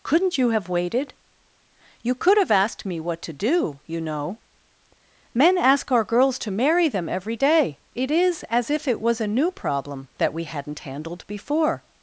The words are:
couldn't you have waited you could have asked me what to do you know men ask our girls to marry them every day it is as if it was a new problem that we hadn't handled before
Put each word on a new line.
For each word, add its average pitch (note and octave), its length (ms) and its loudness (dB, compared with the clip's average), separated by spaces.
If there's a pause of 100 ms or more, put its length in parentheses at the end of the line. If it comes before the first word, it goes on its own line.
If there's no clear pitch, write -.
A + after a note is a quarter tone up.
couldn't F4+ 340 2
you B3 120 2
have G#3+ 180 0
waited F3+ 460 -2 (880)
you B3 140 0
could F#4+ 240 4
have D#4 100 0
asked G3+ 360 2
me F3+ 140 -4
what E3 220 -4
to E3 120 -10
do G3 520 0
you E3 160 -6
know D#3 380 -4 (960)
men E4 240 4
ask C4+ 340 2
our A#3 120 2
girls B3 360 2
to G#3+ 120 -6
marry D4+ 380 2
them F#3 180 -2
every F3+ 280 -4
day C4+ 420 2 (180)
it B3+ 160 -2
is F4 380 0
as A#3+ 220 0
if D4 160 0
it B3 140 0
was A#3 180 0
a G#3+ 80 -2
new C4 240 2
problem C#3 560 -4 (100)
that D3 160 0
we E3 120 -6
hadn't D3 360 -8
handled D#3 460 -8
before A3 560 -2 (200)